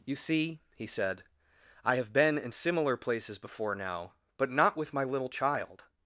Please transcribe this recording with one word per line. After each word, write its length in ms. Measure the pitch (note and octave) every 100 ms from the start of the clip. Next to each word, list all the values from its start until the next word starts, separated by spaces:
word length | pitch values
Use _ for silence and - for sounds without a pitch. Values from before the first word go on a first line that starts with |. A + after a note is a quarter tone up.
"You 120 | -
see," 440 | C#3 - D#3+ D#3+ D#3+ _
he 140 | - A2+
said, 380 | - F#2+ F#2 - _ _ _ - -
"I 120 | A#2 B2+
have 140 | A2
been 280 | B2 D#3 D3
in 120 | B2
similar 460 | - E3+ E3+ D3 A#2+
places 400 | - A#2 G#2+ G2+
before 380 | G#2 - G#2+
now, 400 | G2 F#2+ F2 F2 _ _
but 140 | - C3
not 260 | C3 F3+
with 180 | D#3 D3+
my 100 | C#3+
little 260 | C3+ C3+ B2+
child!" 540 | - C3+ C#3 F2 F#2+ - _